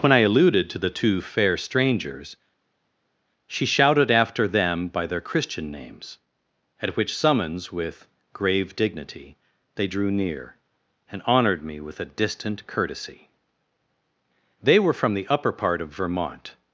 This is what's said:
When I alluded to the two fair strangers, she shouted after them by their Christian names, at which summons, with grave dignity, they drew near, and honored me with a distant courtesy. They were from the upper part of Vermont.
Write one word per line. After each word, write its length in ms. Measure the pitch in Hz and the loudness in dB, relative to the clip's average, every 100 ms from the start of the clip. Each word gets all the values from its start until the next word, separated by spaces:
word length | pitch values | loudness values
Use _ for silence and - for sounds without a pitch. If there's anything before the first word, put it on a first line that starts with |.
When 100 | 147 | 6
I 100 | 131 | 6
alluded 460 | 104 117 175 101 85 | 6 6 4 4 -2
to 80 | 104 | -4
the 100 | 92 | -4
two 320 | - 113 95 | 0 0 0
fair 360 | - - 98 87 | -2 0 0 0
strangers, 760 | - 127 131 113 76 67 73 - _ _ _ _ _ _ _ _ _ _ _ | -2 -2 0 -2 -4 -12 -16 -20 _ _ _ _ _ _ _ _ _ _ _
she 180 | - | -4
shouted 460 | 127 - 143 147 123 | -2 4 4 6 4
after 340 | 117 113 - | 4 2 0
them 440 | 104 101 87 85 87 | 0 2 2 0 -2
by 180 | 87 85 | -4 -4
their 140 | 87 | -6
Christian 500 | - 165 - - 76 | -4 -4 -4 -8 -8
names, 480 | 73 - - - - _ _ _ _ _ _ | -10 -16 -18 -20 -20 _ _ _ _ _ _
at 140 | 101 95 | -4 -2
which 200 | 101 - | -4 0
summons, 540 | 151 135 82 87 90 | 2 2 0 -6 -8
with 380 | 87 82 - _ _ _ | -6 -6 -8 _ _ _
grave 420 | - 98 95 92 | -2 0 0 -2
dignity, 640 | - 110 80 69 76 69 - _ _ _ - | -2 -2 -2 -14 -16 -18 -20 _ _ _ -6
they 100 | 98 | -4
drew 240 | 98 101 | -2 -2
near, 460 | 101 95 73 62 _ _ _ _ _ _ | 0 -2 -6 -12 _ _ _ _ _ _
and 140 | 98 | -8
honored 380 | 117 127 113 87 | 2 2 2 0
me 160 | 78 76 | -6 -10
with 220 | 76 - | -12 -10
a 40 | |
distant 600 | - - 107 - 107 101 - | -10 -4 -4 -2 -8 -8 -6
courtesy. 640 | - 135 - - - _ _ _ _ _ _ _ _ _ _ _ _ _ _ | -4 -4 -6 -14 -18 _ _ _ _ _ _ _ _ _ _ _ _ _ _
They 200 | - 190 | 4 6
were 120 | 190 | 4
from 220 | 135 123 | 2 0
the 120 | 101 92 | 0 0
upper 240 | 143 120 | 0 0
part 280 | 101 98 85 | 0 -2 0
of 100 | 80 | -4
Vermont. 640 | 73 90 90 82 - - - _ | -4 -2 -2 -4 -8 -20 -20 _